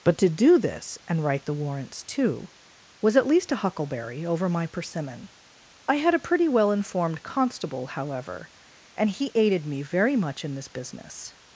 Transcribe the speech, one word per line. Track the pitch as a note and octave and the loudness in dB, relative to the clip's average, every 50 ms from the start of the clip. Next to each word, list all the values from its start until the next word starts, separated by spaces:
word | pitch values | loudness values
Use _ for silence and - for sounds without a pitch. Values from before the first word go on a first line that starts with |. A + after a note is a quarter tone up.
| _ | _
But | F3 E3 - | 2 4 4
to | G3 F3 | 2 2
do | D#3+ D#3 A3+ D4+ F4+ | 4 6 6 8 8
this, | D4 F#3 C3 D#2+ - - - - - - | 6 4 0 -4 -6 -10 -14 -14 -16 -4
and | - E3+ D#3+ D3+ | -2 -2 0 2
write | D3 C#3 C#3+ - | 0 -2 -2 -2
the | - D3 | -4 -4
warrants | D3 D3 C#3+ C#3 C#3 C3+ - - - - | -2 -4 -4 -4 -6 -8 -10 -12 -16 -14
too, | - - - C4+ G3 B2 - - - - - - - - - - - - _ | -8 -2 0 2 2 0 -2 -8 -14 -18 -20 -20 -20 -20 -20 -20 -20 -10 _
was | - A3 G#3+ | 0 4 4
at | C4 - | 4 4
least | B3+ D4+ F4+ - - | 6 2 2 2 0
a | C#4+ | -2
huckleberry | G3+ - F#3 - - D3+ C#3+ C#3 A#2+ A#2 A#2 A#2+ C#3+ E3 | 0 0 -2 -2 -2 -6 -4 -4 -8 -8 -8 -8 -6 -2
over | E3+ E3+ E3 F#3+ F3+ | -2 0 0 0 0
my | F3 E3+ E3 | 0 0 -2
persimmon. | D#3+ - F3 E3 - - E3+ D3 C3+ A#2+ - - - - - - - - - - - - - - | -4 -6 -8 -10 -6 -8 -8 -8 -8 -10 -14 -16 -18 -20 -20 -20 -20 -20 -20 -20 -20 -20 -8 -2
I | - C#4 | -2 0
had | D4 D4 E4+ E4+ | 2 4 2 2
a | E4 | 2
pretty | - - E4+ F4 E4+ | 0 0 2 2 2
well | D#4+ B3 A3+ G#3+ G3+ | 4 4 4 4 4
informed | G3+ G3+ G3+ - - F3+ E3+ E3 D#3+ - - | 2 0 -2 -2 -2 -2 0 0 -2 -6 -8
constable, | - - C4+ C4 B3 - - - D3+ C#3 C3 B2+ | -6 0 0 0 0 0 -6 -6 -6 -4 -6 -6
however, | C3+ - C#3+ C#3 D3 C#3 B2+ C3+ - F2+ - - - - - - - - - - - - | -6 -6 -6 -6 -4 -4 -6 -6 -8 -10 -10 -12 -14 -20 -20 -20 -20 -20 -20 -20 -16 -2
and | - A3 G#3+ | 0 0 0
he | F#3+ - C#4 C#4 - | 0 -2 -4 0 2
aided | A3+ A3 G#3+ F#3+ F3 D3 | 4 4 4 2 0 -2
me | D3+ C#3+ C3+ | -4 -6 -6
very | C#3+ C#3+ - F3+ G3+ C4 C#4+ | -4 -2 0 2 2 2 2
much | A#3+ F3+ D3 C3+ - - | 2 0 -2 -4 -6 -6
in | D3 C#3 | -6 -6
this | C3+ - | -8 -10
business. | - - B2+ B2+ - - - - - - - - - - - - - - | -10 -10 -12 -10 -10 -14 -16 -16 -16 -16 -16 -16 -18 -18 -20 -20 -20 -20